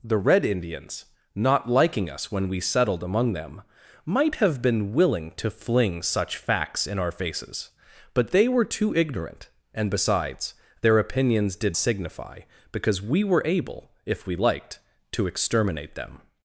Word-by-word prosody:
The 110 -1 +1
Red 190 - +5
Indians, 85 -4 -5 0.3
not 125 +4 +2
liking 120 - +3
us 85 +2 -7
when 95 -2 -2
we 95 -1 -3
settled 100 -2 +1
among 110 +6 0
them, 80 -3 -9 0.4
might 285 - +1
have 170 - +2
been 110 -5 +1
willing 135 - +3
to 110 - -4
fling 115 -7 0
such - - -1
facts - - -1
in 100 - -5
our 90 -2 -1
faces, 85 -4 -6 0.5
but 125 -2 +1
they 205 +5 +6
were 250 -2 +3
too 215 0 -1
ignorant, 160 -5 -2 0.3
and 105 -2 -1
besides, 100 -1 0 0.3
their 110 -1 +6
opinions 110 -4 +1
did 85 - -1
signify, 100 -8 -3 0.3
because 100 -4 0
we 145 - +1
were 190 -4 +3
able, 170 +1 -3
if - - -4
we 90 - -3
liked, - - -1 0.3
to - - 0
exterminate 95 -10 0
them. - - -11
110 Hz, 155 wpm, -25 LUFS, 95-140 Hz, 0.5 s, they